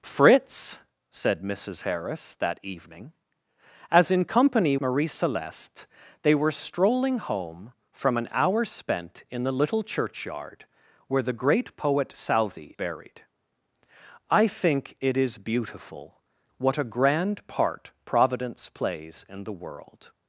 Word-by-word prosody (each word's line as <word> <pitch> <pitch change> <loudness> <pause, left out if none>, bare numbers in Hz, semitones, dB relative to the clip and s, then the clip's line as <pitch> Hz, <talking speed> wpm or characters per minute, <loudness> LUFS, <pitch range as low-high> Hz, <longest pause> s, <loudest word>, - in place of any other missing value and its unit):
"Fritz," - - +5 0.3
said 85 - -1
Missus 100 -2 -5
Harris - - -5
that - - -2
evening, 95 -3 -13 0.8
as 175 +1 +7
in 180 -1 +3
company 230 - +4
Marie 135 +4 +1
Celeste - - -5 0.4
they 150 - +6
were 150 +1 +2
strolling 250 - +1
home 95 - -6 0.2
from 130 -3 0
an 115 - -3
hour 215 +6 +2
spent 85 - -6
in 125 0 -5
the 135 0 -1
little 150 +12 +1
churchyard 210 - -6 0.4
where 135 0 +1
the 125 +1 -2
great 140 - +1
poet 140 -2 0
Southey 105 -9 -2
buried, - - -8 1.1
"I 215 - +6
think 170 -10 -1
it 130 -1 0
is 130 -3 0
beautiful 115 +3 -6 0.4
what 135 +3 +1
a 145 - +1
grand 140 - +1
part - - -2
Providence 125 -1 +1
plays 80 +1 -6
in 100 +1 -12
the 100 -4 -9
world." - - -15
135 Hz, 125 wpm, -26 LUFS, 110-175 Hz, 1.1 s, as